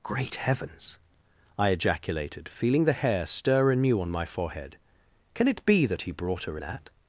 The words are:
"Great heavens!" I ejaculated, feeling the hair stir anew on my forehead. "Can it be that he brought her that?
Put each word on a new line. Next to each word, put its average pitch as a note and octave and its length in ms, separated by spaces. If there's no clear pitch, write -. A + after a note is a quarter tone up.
"Great C3 320
heavens!" - 600
I G2+ 100
ejaculated, E2+ 800
feeling C3+ 360
the D3+ 80
hair G2 340
stir C3+ 420
anew B2+ 320
on F2 80
my E2 160
forehead. D#2+ 520
"Can B3 120
it - 180
be G3 200
that F#2 180
he F2+ 80
brought F2 340
her D#2 140
that? - 300